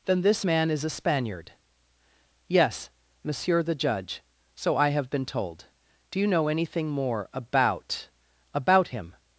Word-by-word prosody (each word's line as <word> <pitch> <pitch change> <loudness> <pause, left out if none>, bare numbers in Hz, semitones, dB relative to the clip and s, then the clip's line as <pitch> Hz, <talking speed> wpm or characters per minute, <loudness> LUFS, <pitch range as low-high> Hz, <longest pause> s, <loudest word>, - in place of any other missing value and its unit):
'Then 185 -1 +2
this 200 0 +3
man 160 -2 +3
is 155 0 -1
a 155 - -1
Spaniard?' 110 - -2 0.9
'Yes, - - +3 0.3
Monsieur 170 +4 0
the 165 0 -1
Judge, 120 - -2 0.3
so - - 0
I 145 0 +4
have 145 -3 -1
been 135 -1 -2
told.' 85 -9 -6 0.5
'Do 190 - -4
you 205 - +2
know 165 -6 +2
anything 160 0 -1
more 125 -8 -3
about 130 -3 0 0.4
about 185 +5 +5
him?' 95 -8 -10
150 Hz, 145 wpm, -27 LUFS, 125-170 Hz, 0.9 s, about